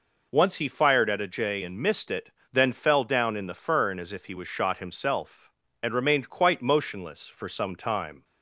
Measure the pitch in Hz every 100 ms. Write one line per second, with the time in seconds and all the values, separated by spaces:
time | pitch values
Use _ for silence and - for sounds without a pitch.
0 | _ _ _ 135 185 - 143 - 147 131
1 | 107 101 101 - 107 101 90 92 175 214
2 | - 92 - _ _ 127 131 - 151 143
3 | 110 131 117 107 92 87 - 156 107 92
4 | 87 98 - 90 87 - 98 92 92 -
5 | 135 117 - - _ _ _ _ 117 120
6 | 139 147 - - 180 165 123 151 - 101
7 | 85 73 - - 95 - 98 90 120 104
8 | 80 71 _ _